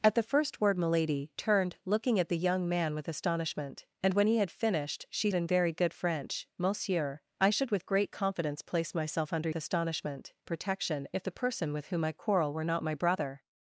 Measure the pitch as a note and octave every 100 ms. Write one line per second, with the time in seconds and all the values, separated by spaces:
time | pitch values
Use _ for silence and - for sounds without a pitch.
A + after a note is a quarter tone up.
0 | G#3+ A3+ A3 C#4+ D4+ - G#3 F3+ E3+ E3
1 | D#3 C#3+ C#3+ - - G3+ F#3 - - G#3+
2 | B3+ G#3+ E3+ E3+ F3+ F#3 F3 F3 D#3+ D3+
3 | D3+ D#3 F3+ E3 E3 - C#3+ - - _
4 | F#3+ F#3 G#3 A3+ F#3+ - A3 F3 C#3+ -
5 | - - G#3 F#3 E3+ F3+ E3+ D#3+ F3 -
6 | F3+ D#3 C3+ - - - F3+ G#3 - F3
7 | C#3+ C#3 _ _ F#3+ G#3 C4 G3 - G3
8 | G#3 - G3 F#3+ D#3 D3 - E3+ E3 E3+
9 | D3+ - D#3 D#3+ D#3+ D#3+ - E3+ E3 D#3+
10 | D3+ C#3 - _ - E3 - F#3+ - D3
11 | C#3 F#3+ - - B3 - D3+ D3+ - E3+
12 | D#3+ D#3+ - G3 D3+ D#3 D#3+ E3 D#3 D3+
13 | F3 F#3 C#3 C#3 _ _